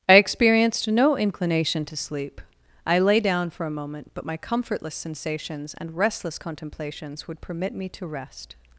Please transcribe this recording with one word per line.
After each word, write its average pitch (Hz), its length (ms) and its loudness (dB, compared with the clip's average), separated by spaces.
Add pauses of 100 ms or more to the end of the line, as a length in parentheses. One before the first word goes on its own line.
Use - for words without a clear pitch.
I 190 60 12
experienced 226 720 4
no 240 300 4
inclination 170 680 0
to 156 100 -12
sleep. 143 460 -8 (440)
I 175 140 4
lay 202 200 6
down 180 300 0
for 165 160 -6
a 156 60 -4
moment, 147 420 -8
but - 120 -10
my 160 120 -6
comfortless 220 580 -4
sensations 156 800 -8
and 165 180 -10
restless 180 440 -2
contemplations 151 880 -10
would 160 140 -12
permit 175 340 -6
me 190 140 -6
to - 180 -10
rest. - 480 -12 (240)